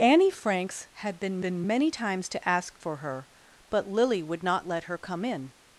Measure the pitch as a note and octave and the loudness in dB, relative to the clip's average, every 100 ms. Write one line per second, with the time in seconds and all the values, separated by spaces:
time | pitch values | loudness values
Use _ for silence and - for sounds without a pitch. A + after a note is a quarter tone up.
0 | A#3 D#4+ F#4+ - G#3+ F#3 F#3+ - - - | 8 8 6 4 0 0 -2 -8 -14 -8
1 | G#3+ F3 G3 F#3 F#3 F3+ F#3 A#3 D#4 - | -8 -4 -4 -2 -2 -2 0 2 2 0
2 | A3 F#3 F3+ - - F3+ - - E3+ D3 | -4 -4 -4 -2 2 0 0 -10 -8 -6
3 | D3 C3 C3+ - - - _ G#3 G3 G3+ | -6 -8 -10 -20 -20 -20 _ -2 0 2
4 | B3+ G3+ D#3 E3 F3+ F3+ F3 E3+ E3+ F3 | 2 2 -2 -4 0 -2 -2 -6 -4 -8
5 | - F3 A#3+ F3+ C3 - _ | -6 -4 -4 -4 -8 -16 _